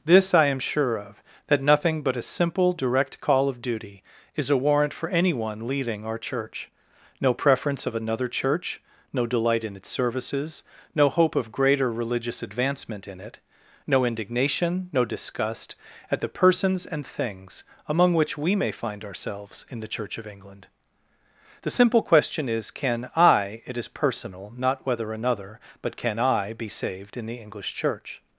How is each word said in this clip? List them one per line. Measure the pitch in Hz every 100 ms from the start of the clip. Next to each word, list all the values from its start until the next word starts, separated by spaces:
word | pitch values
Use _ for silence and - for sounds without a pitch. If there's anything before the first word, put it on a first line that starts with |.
This | 147 185 190
I | 170 143
am | 135
sure | - 151 131 110
of, | 104 104 _ -
that | _ 143
nothing | 135 147 165 156
but | 135 127
a |
simple, | - - 170 190 180
direct | 175 127 127 139 -
call | - 135 139
of | 123
duty | 120 113 104 98 _ - _
is | - 135
a | 139
warrant | 139 147 147
for | - 165
anyone | 180 180 135 110 107 117
leading | 139 120 107
our | 110 113
Church; | - 127 110 - - _ _ _ _ _
no | 135
preference | 120 147 131 147 139
of | 131
another | 113 110 113 127
Church, | - 135 165 - - _ _ _
no | 135 120
delight | 120 117 117
in | 107
its | 98 -
services, | - 123 123 - 139 156 - _ - -
no | 151 143
hope | 170 160
of | 147 113
greater | 120 135 139 127
religious | 113 117 120 117 -
advancement | 113 107 135 139 - 104 98
in | 92
it, | 104 - _ _ _ _
no | - 135
indignation, | 123 113 104 120 139 - 170 180 180
no | 135
disgust, | 117 107 - - 110 113 - - - - -
at | 139
the | 151
persons | - 185 180 190 185
and | - 151
things, | 139 - 123 95 95 - - - -
among | 160 180
which | 170 151 -
we | 156
may | 202 120
find | - 113 104
ourselves | 101 95 120 101 101 - -
in | 120
the | 110
Church | - 104 -
of | 107
England. | 98 98 98 98 _ _ _ _ _ _ _ _ -
The | 156
simple | - 240 233
question | - 156 - - 135
is, | 113 -
Can | - 135 120 127
I | 160 175 117 101 113
(it | - 120
is | -
personal, | - 143 - 104 92 104 120
not | 131 135
whether | 131 117 110
another, | 110 120 107 98 113 - -
but | 123
can | - 120 107
I) | 127 113 101
be | 110 110
saved | - 113 95 101 123
in | 110
the | 120
English | 107 101 -
Church? | - 151 104 - - _